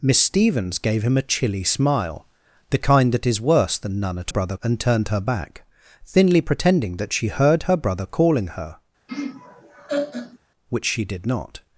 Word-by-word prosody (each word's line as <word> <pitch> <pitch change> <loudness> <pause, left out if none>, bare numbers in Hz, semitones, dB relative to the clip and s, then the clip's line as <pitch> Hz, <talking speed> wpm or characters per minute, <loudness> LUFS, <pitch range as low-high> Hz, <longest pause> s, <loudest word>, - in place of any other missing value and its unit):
Miss 135 -2 +5
Stevens 120 - +2
gave 110 +1 -1
him 125 +3 +2
a - - +3
chilly 115 -7 -1
smile, 110 - 0 0.4
the - - +1
kind 130 -2 +4
that 125 +1 -1
is 115 -4 +1
worse 155 +7 +3
than 100 -1 -6
none 95 -3 -4
at 90 +1 -7
brother 95 0 -3
and 115 -1 -1
turned 115 -3 +1
her 105 -1 -1
back, 100 -6 -5 0.4
thinly 185 -2 +5
pretending 155 - +1
that 105 +2 -6
she 115 - 0
heard 145 +8 +3
her 185 0 +3
brother 95 - -4
calling 150 - +1
her, 75 0 -12 1.9
which 120 - -3
she 110 - 0
did 95 0 -9
not. 125 0 -5
115 Hz, 170 wpm, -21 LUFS, 95-140 Hz, 1.9 s, Miss